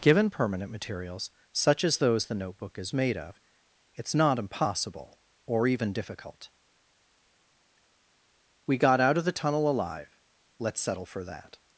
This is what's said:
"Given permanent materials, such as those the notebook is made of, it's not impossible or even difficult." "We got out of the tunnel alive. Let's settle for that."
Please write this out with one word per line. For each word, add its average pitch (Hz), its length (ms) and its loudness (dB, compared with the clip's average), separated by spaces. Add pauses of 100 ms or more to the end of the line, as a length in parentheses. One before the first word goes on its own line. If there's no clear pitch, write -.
"Given 196 280 6
permanent 101 420 -2
materials, 92 600 -8 (220)
such - 300 2
as 165 140 2
those 117 280 2
the 113 100 -6
notebook 95 420 -8
is 92 160 -8
made 131 240 0
of, 82 220 -12 (560)
it's - 200 -8
not 147 240 4
impossible 95 840 -6 (240)
or 117 220 0
even 117 260 0
difficult." - 580 -10 (2250)
"We 135 120 2
got 131 240 6
out 135 160 4
of 165 80 -2
the 175 80 -2
tunnel 151 360 0
alive. 85 520 -4 (360)
Let's 110 240 -4
settle 92 240 -4
for 92 200 -10
that." - 340 -16 (180)